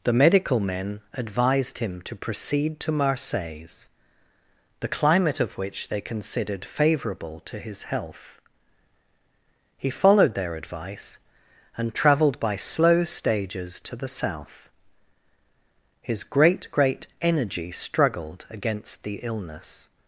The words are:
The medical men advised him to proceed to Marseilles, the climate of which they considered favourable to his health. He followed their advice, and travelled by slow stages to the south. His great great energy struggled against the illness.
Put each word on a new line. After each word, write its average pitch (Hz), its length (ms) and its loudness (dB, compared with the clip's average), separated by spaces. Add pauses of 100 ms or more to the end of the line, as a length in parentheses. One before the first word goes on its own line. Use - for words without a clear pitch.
The 120 100 2
medical 143 460 6
men 98 420 -2 (120)
advised 123 640 0
him 90 260 -4
to - 120 -8
proceed 147 680 -2
to - 100 -4
Marseilles, 117 960 -2 (920)
the - 80 -4
climate 165 520 2
of 113 200 -2
which 98 300 -6
they 104 120 -4
considered 104 640 -4
favourable 107 760 -2
to - 180 -10
his 104 240 -8
health. - 580 -8 (1400)
He 139 140 -2
followed 190 420 6
their 87 220 -4
advice, 85 640 -8 (580)
and 117 160 -2
travelled 147 460 4
by 104 160 0
slow 170 480 4
stages 98 800 -2
to - 140 -8
the 127 120 -6
south. - 600 -6 (1300)
His 110 220 -4
great 165 480 4
great 135 340 2 (160)
energy 113 500 0
struggled 90 760 0
against 107 540 -4
the 104 120 -4
illness. 98 760 -8 (180)